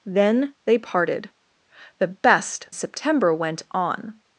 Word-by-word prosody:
Then 215 +8 +2
they 230 +2 +4
parted, 180 -6 -2 0.7
the 190 - +2
best 185 +2 +2
September 280 - 0
went 160 0 -3
on. 215 +5 -4
200 Hz, 110 wpm, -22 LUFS, 175-230 Hz, 0.7 s, they